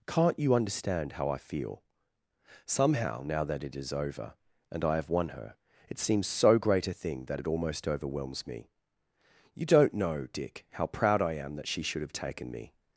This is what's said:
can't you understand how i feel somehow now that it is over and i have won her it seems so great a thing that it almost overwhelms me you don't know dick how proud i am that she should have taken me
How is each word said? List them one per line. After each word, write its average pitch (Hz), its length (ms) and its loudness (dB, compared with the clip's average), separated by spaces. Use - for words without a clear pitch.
can't 165 320 4
you 139 140 4
understand 98 600 0
how 71 160 -2
i 69 80 -2
feel 60 460 -6
somehow 120 580 0
now 78 200 0
that 73 200 -2
it 69 120 -8
is 69 180 -6
over 71 420 -4
and 82 120 -2
i 80 120 4
have 80 140 -2
won 85 200 0
her 55 260 -12
it - 100 -8
seems 104 260 2
so 110 320 6
great 101 300 2
a 92 60 -4
thing 67 320 -6
that 71 160 -6
it 76 100 -4
almost 80 400 -2
overwhelms 69 580 -4
me 60 220 -10
you - 100 -6
don't 147 300 8
know 80 360 -2
dick - 420 -10
how 82 140 -2
proud 104 360 2
i 82 120 0
am 73 220 -6
that 76 100 -10
she - 160 -4
should 78 200 -4
have 76 100 -8
taken 65 400 -8
me 57 220 -10